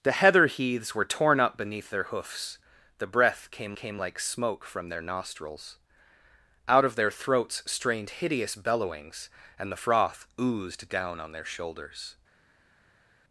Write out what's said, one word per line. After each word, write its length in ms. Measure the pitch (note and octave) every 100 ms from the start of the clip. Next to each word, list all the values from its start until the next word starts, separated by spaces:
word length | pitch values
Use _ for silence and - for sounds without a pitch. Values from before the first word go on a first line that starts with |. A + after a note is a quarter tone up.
The 100 | C3+
heather 340 | - G3 F3+ D3+
heaths 480 | - B2+ B2 G#2+
were 100 | A2
torn 340 | G2 - D3+ C#3
up 180 | A#2+ -
beneath 340 | G#2 G#2 -
their 140 | G2+
hoofs; 520 | - G#2 - - - - _ _ _ _
the 80 |
breath 440 | G2 A#2 A#2+ - -
came 240 | - G#2+
came 240 | G2+ A2+ G2+
like 200 | F#2 -
smoke 460 | - - A#2 G2
from 260 | - F#2+ F2
their 140 | E2+
nostrils; 760 | E2 F#2 - - D#2 D2+ - - _ _ _ _ _ _ _ _ -
out 160 | C3
of 100 | C3+
their 160 | A2+ G#2+
throats 540 | - - B2+ A2+ - -
strained 440 | - B2+ A2+ G#2
hideous 440 | - F3 C3+ G#2
bellowings, 760 | G#2+ G#2+ A#2 F#2+ D#2 D2+ - - - - -
and 140 | G2
the 100 | F#2+
froth 460 | - A2+ F2+ - - -
oozed 480 | B2+ A2+ F#2 - -
down 300 | F#2+ F2+ E2+
on 140 | D#2+
their 120 | D#2+
shoulders. 760 | D#2 - E2+ D#2+ D2 - - - _ _ _ _ _ _ _ _ _ _ _